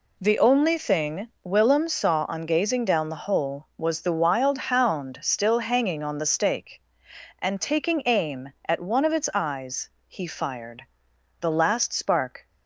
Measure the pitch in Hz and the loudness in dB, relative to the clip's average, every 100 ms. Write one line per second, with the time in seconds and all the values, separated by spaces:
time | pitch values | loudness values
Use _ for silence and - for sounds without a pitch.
0 | _ _ 196 208 233 277 311 330 - 180 | _ _ 0 4 6 6 4 0 0 0
1 | 151 160 226 _ 180 202 226 285 330 - | 0 -4 -10 _ 0 2 4 4 2 0
2 | 190 160 - 160 160 165 208 247 220 160 | 2 2 0 -6 0 0 2 -2 2 0
3 | 156 156 - 190 139 139 - - 165 160 | 0 -6 0 0 0 -6 -12 -4 -2 0
4 | 175 165 165 208 277 269 - 247 240 151 | -2 2 2 4 2 0 -2 2 2 0
5 | 135 127 - - 208 233 220 247 220 151 | -6 -8 -6 0 2 0 0 0 0 -2
6 | 151 147 151 - 196 131 - - _ _ | -4 -4 -4 0 0 -2 -8 -20 _ _
7 | - - - _ 185 196 - 302 330 330 | -20 -20 -20 _ -4 -4 -2 -2 0 -2
8 | 254 226 160 131 139 _ - 170 175 240 | 2 0 0 -6 -10 _ -4 -4 0 0
9 | 311 320 175 202 160 135 131 - - _ | 2 0 -2 -2 -2 -4 -8 -10 -12 _
10 | _ - 170 - 151 123 117 120 120 _ | _ -8 -8 -4 -4 -4 -10 -14 -20 _
11 | _ _ _ _ 170 160 165 233 - - | _ _ _ _ -2 2 2 2 -2 -4
12 | - 170 127 - _ _ | 0 0 0 -10 _ _